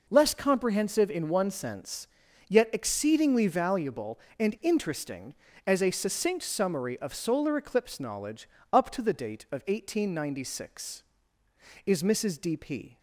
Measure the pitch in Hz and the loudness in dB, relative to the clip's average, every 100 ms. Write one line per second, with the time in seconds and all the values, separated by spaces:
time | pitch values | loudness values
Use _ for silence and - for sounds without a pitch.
0 | _ 254 302 - 285 262 247 208 214 - | _ 6 6 2 0 2 2 0 0 2
1 | 202 175 156 185 196 190 127 98 - - | 2 0 0 0 0 -4 -8 -8 -10 -14
2 | - _ _ _ _ 202 220 208 - - | -14 _ _ _ _ 4 4 -2 -2 0
3 | 302 311 302 247 208 170 175 196 143 123 | 4 4 4 4 4 2 0 0 -2 -6
4 | 107 117 - - 214 214 330 330 - 143 | -8 -10 -16 -2 -2 0 2 2 0 -6
5 | - 92 104 - _ - - 190 190 - | -8 -12 -14 -20 _ -8 0 2 2 0
6 | 190 - 339 359 - - 185 156 123 123 | -4 -2 -2 -2 -6 -2 0 0 -4 -6
7 | 143 - - 262 302 294 - 247 - - | -8 -6 0 2 2 -2 0 -2 -2 -10
8 | 123 104 101 110 - _ _ 247 262 - | -8 -6 -8 -10 -16 _ _ 2 2 -4
9 | 226 160 117 110 - 135 - 214 - 214 | -2 -2 -6 -8 -8 -8 -4 -4 -4 -4
10 | 208 165 147 135 127 - - - - - | -2 -2 -4 -6 -8 -10 -12 -12 -14 -14
11 | _ _ _ _ _ _ - - - 180 | _ _ _ _ _ _ -20 -8 0 2
12 | 185 214 214 156 170 156 - 127 - _ | 2 2 0 -2 -4 -4 -6 -8 -8 _